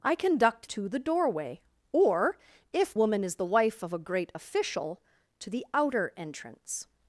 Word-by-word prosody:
I 330 - +3
conduct 245 -12 +3
to 205 -3 -5
the 275 - -3
doorway, 320 +6 -1 0.3
or, 390 +10 +4 0.4
if 380 -7 +1
woman 215 -2 +3
is 180 -3 -3
the 190 - -2
wife 225 +3 +3
of 175 -1 -7
a 175 - -2
great 180 +1 -3
official, 400 - -3 0.4
to 210 - -10
the 240 +3 -4
outer 285 -6 +2
entrance. 155 -4 -9
225 Hz, 160 wpm, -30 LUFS, 185-295 Hz, 0.4 s, or